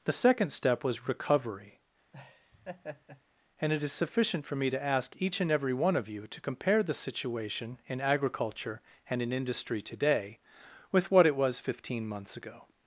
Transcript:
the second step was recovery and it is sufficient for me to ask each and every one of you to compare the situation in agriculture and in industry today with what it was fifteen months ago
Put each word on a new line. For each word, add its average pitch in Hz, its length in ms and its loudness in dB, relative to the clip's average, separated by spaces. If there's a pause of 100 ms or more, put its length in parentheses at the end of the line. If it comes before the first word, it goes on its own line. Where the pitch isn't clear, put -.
the 160 60 2
second 240 400 4
step - 320 0
was 123 240 -2
recovery 120 720 -2 (1800)
and 156 140 0
it 147 100 -2
is 143 80 -2
sufficient 175 540 0
for 143 100 -4
me 135 140 0
to 131 140 -2
ask 135 380 -2
each 185 200 -2
and 165 100 2
every 139 220 2
one 160 240 2
of 107 100 -2
you 104 200 -10
to - 140 -14
compare 190 400 0
the 165 120 -2
situation 117 920 -6
in 131 140 -6
agriculture 135 840 -2 (260)
and 123 100 0
in 120 140 0
industry 123 480 -2
today 113 560 0 (540)
with 185 200 2
what 185 140 10
it 147 100 6
was 135 240 2
fifteen 120 480 -4
months 104 300 -8
ago - 300 -14 (200)